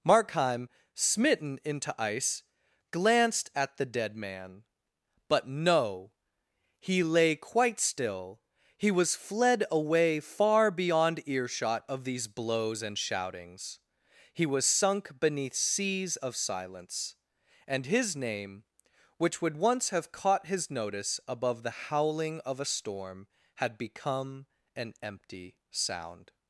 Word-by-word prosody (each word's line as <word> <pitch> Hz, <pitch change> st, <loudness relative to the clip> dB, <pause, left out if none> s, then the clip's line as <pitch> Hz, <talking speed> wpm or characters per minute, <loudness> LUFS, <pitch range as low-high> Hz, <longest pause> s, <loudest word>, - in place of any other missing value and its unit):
Markheim, 135 Hz, -, +4 dB, 0.3 s
smitten 155 Hz, -, +3 dB
into 145 Hz, -3 st, -4 dB
ice, -, -, 0 dB, 0.5 s
glanced 225 Hz, +5 st, +4 dB
at 140 Hz, 0 st, -2 dB
the 140 Hz, -, -2 dB
dead 115 Hz, -4 st, -4 dB
man. 95 Hz, -1 st, -11 dB, 0.6 s
But -, -, +3 dB
no! 130 Hz, -, +1 dB, 0.7 s
he 185 Hz, -1 st, +2 dB
lay 165 Hz, -1 st, +5 dB
quite 235 Hz, +7 st, +1 dB
still; 95 Hz, +2 st, -1 dB, 0.4 s
he 210 Hz, -, +3 dB
was 180 Hz, -3 st, +4 dB
fled 245 Hz, +4 st, +2 dB
away 160 Hz, 0 st, +3 dB
far 215 Hz, +7 st, +4 dB
beyond 165 Hz, -3 st, +2 dB
earshot 125 Hz, -4 st, -2 dB
of 130 Hz, -1 st, -7 dB
these 125 Hz, -3 st, -3 dB
blows 110 Hz, 0 st, -3 dB
and 105 Hz, -2 st, -5 dB
shoutings; 90 Hz, -2 st, -5 dB, 0.5 s
he 170 Hz, -1 st, +1 dB
was 135 Hz, -2 st, 0 dB
sunk 195 Hz, -8 st, +3 dB
beneath 140 Hz, -5 st, 0 dB
seas 190 Hz, +3 st, +1 dB
of 130 Hz, -2 st, -7 dB
silence; 90 Hz, -2 st, -5 dB, 0.5 s
and 135 Hz, -1 st, -2 dB
his 215 Hz, -, +1 dB
name, 105 Hz, -5 st, -7 dB, 0.5 s
which 170 Hz, +1 st, 0 dB
would 160 Hz, -3 st, -1 dB
once 235 Hz, +9 st, +2 dB
have 170 Hz, -3 st, -3 dB
caught 195 Hz, -3 st, +1 dB
his 185 Hz, -3 st, -2 dB
notice 105 Hz, -6 st, -3 dB
above 120 Hz, -2 st, -3 dB
the 115 Hz, -1 st, -7 dB
howling 155 Hz, +1 st, -1 dB
of 135 Hz, +1 st, -6 dB
a 140 Hz, -, -4 dB
storm, 95 Hz, -5 st, -5 dB, 0.3 s
had 110 Hz, -, -3 dB
become 135 Hz, +3 st, -6 dB, 0.3 s
an 120 Hz, -4 st, -7 dB
empty 95 Hz, -3 st, -13 dB
sound. -, -, -4 dB
140 Hz, 125 wpm, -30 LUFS, 110-170 Hz, 0.7 s, lay